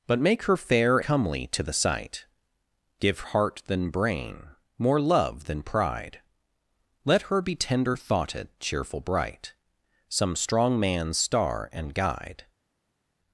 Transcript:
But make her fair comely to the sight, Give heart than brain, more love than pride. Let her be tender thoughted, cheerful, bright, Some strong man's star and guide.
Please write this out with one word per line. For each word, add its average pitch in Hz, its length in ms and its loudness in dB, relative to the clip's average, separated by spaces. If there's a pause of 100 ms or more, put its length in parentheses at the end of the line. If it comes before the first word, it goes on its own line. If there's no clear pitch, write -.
But 120 120 2
make 185 240 2
her 190 140 4
fair 120 420 4
comely 82 480 0
to - 160 -4
the 76 100 -4
sight, - 520 -2 (720)
Give 98 240 0
heart - 420 0
than 92 240 -2
brain, 95 600 -4 (280)
more 135 240 2
love 110 440 0
than 76 180 -4
pride. 104 560 -4 (840)
Let 175 180 4
her 196 180 0
be 180 140 -2
tender 127 420 0
thoughted, - 500 -2 (120)
cheerful, 71 420 -4
bright, - 520 -2 (560)
Some 92 260 0
strong 117 440 2
man's 87 380 0
star 64 540 0
and 76 240 -8
guide. - 500 -4 (880)